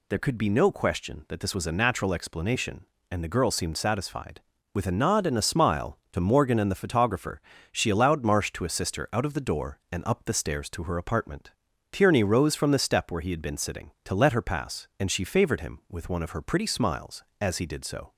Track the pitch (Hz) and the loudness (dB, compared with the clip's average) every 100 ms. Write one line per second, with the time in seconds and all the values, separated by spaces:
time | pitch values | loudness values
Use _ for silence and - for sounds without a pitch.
0 | _ 98 - 117 107 104 190 - 98 80 | _ -2 -2 0 0 4 2 2 0 0
1 | - 76 - 87 - 98 80 85 120 123 | -8 -14 -12 -6 -4 -4 -2 0 0 0
2 | 98 87 - 82 90 123 - 90 - _ | -2 -2 -6 -6 -2 -2 -4 -10 -20 _
3 | _ 90 82 120 120 - 85 80 107 107 | _ -6 -2 0 0 0 -4 -2 -2 -2
4 | - - - - _ _ _ 104 95 92 | -4 -10 -12 -18 _ _ _ -4 0 2
5 | 151 214 180 120 - 165 147 76 60 - | 4 2 2 0 2 4 2 2 -4 -12
6 | _ 92 87 135 131 117 101 95 95 120 | _ -2 4 4 4 2 2 -2 -2 2
7 | 120 90 - - _ - _ - 113 98 | 2 0 -8 -12 _ -20 _ -2 2 4
8 | 131 156 113 104 - - 85 - 80 - | 4 4 4 4 2 -4 -4 -2 -4 -6
9 | 69 107 147 147 120 78 67 - _ 85 | -4 -2 -2 -4 -2 -2 -4 -10 _ -6
10 | - 117 - 107 - 73 71 - 85 87 | -2 -4 -2 -4 -2 -4 -6 -8 -4 -6
11 | - 113 - 71 - _ _ _ _ - | 0 -2 -2 -14 -16 _ _ _ _ 4
12 | 196 143 98 113 151 - 147 139 - 104 | 6 6 6 6 4 2 2 4 4 0
13 | - 85 90 85 76 73 - - - _ | 0 -6 -4 -4 -6 -6 -6 -8 -12 _
14 | - 95 143 117 - 82 57 - - _ | -4 2 4 4 -2 -6 -6 -12 -14 _
15 | 95 - 92 185 190 104 73 60 _ 85 | -2 -2 0 2 2 0 -4 -12 _ -12
16 | - 87 82 80 - 180 220 - 107 62 | -6 -4 -4 -6 -2 -2 -2 -2 -2 -2
17 | - - _ _ 101 85 85 71 - - | -10 -18 _ _ -4 -2 -6 -8 -10 -12
18 | - | -12